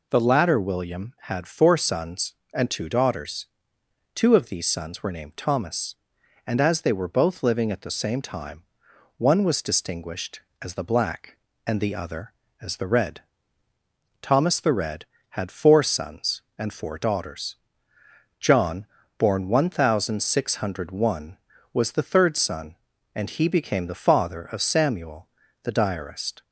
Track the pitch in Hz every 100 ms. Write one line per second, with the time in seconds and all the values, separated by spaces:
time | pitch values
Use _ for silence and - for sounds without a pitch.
0 | _ 127 117 135 175 131 95 90 87 87
1 | 110 _ - 95 85 - 160 170 - 85
2 | 82 87 - _ _ - 120 - 80 120
3 | 131 98 71 - - _ _ _ _ _
4 | _ - 233 220 123 87 - - 80 87
5 | 104 85 76 - - 139 85 - - -
6 | _ _ _ _ - 120 147 165 143 98
7 | 92 127 165 - 127 113 113 95 85 -
8 | 107 127 - 87 73 78 _ _ _ _
9 | _ _ 120 180 190 - - - - 85
10 | 85 85 - - _ _ 90 92 90 117
11 | 98 78 - _ _ _ - 107 101 95
12 | 85 82 107 _ _ _ 98 - 92 120
13 | 90 73 _ _ _ _ _ _ _ _
14 | _ _ - 135 165 - 165 113 80 78
15 | - _ _ - 92 - 151 156 135 -
16 | 76 76 - - _ - 107 - 82 78
17 | 117 98 78 71 - - _ _ _ _
18 | _ - _ _ - 135 87 85 107 _
19 | _ _ 110 95 92 120 175 - 131 110
20 | - 107 - 143 - - 101 95 87 95
21 | 113 82 76 - _ _ _ 127 117 -
22 | 143 185 180 151 - 82 78 - _ _
23 | _ 110 98 - 120 170 - 98 87 87
24 | - 143 85 85 85 107 - 160 151 98
25 | 80 78 - _ _ _ - 113 101 85
26 | 73 - - - _